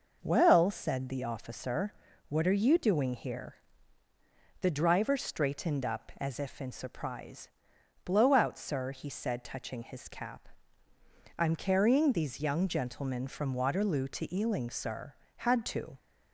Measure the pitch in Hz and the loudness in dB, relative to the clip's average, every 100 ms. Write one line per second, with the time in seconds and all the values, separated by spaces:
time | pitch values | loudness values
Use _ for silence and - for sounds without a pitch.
0 | _ _ 147 185 339 180 180 - - 131 | _ _ 0 4 8 8 6 0 -4 -2
1 | 131 135 117 113 - - 127 123 208 - | -2 -4 -4 -6 -8 -8 -4 -2 -2 -8
2 | _ _ _ 151 165 202 226 339 220 156 | _ _ _ 0 2 2 4 4 4 2
3 | 131 123 135 120 113 - _ _ _ _ | 0 -2 -6 -6 -10 -16 _ _ _ _
4 | _ _ _ _ _ - 185 143 170 180 | _ _ _ _ _ -2 -2 2 4 4
5 | 220 277 - - 139 139 165 143 123 113 | 4 0 -2 0 0 0 -2 0 0 -4
6 | - - 139 131 143 - 131 - 127 - | -8 -6 -6 -4 -8 -6 -8 -8 -10 -8
7 | 135 123 - - - _ _ _ _ _ | -8 -8 -12 -16 -18 _ _ _ _ _
8 | - 196 254 269 139 - - 139 131 139 | 0 4 6 6 4 -2 -6 -4 -4 -6
9 | 147 - 131 123 - 131 - 120 - 127 | -10 -6 -4 -4 -6 -12 -8 -10 -10 -14
10 | - - 113 - - - _ _ _ _ | -14 -12 -12 -12 -18 -20 _ _ _ _
11 | - _ - - 160 165 - 190 214 269 | -20 _ -20 -2 -2 0 2 4 6 6
12 | 311 202 151 - 147 147 185 160 123 - | 4 2 -2 -2 -2 0 0 0 -2 -4
13 | 135 123 131 - 139 127 131 165 208 143 | -4 -2 -4 -4 -4 0 0 0 0 0
14 | 135 - 160 185 226 185 120 - 117 110 | -2 -6 -4 -2 -2 -2 -4 -6 -6 -6
15 | 120 _ _ _ 240 247 226 - - 135 | -10 _ _ _ 0 0 0 -6 -6 -14
16 | _ _ _ | _ _ _